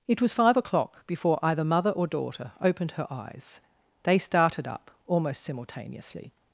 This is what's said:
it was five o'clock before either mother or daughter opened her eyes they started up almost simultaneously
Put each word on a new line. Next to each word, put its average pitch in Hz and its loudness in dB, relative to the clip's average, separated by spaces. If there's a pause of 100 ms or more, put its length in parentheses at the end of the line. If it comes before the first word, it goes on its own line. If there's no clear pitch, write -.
it 233 2
was 240 2
five 240 6
o'clock - 0
before 165 2
either 160 2
mother 175 2
or 175 0
daughter 131 -6
opened 180 0
her - -6
eyes - -12 (440)
they 185 6
started 165 2
up - -10 (160)
almost 160 -2
simultaneously 123 -12 (220)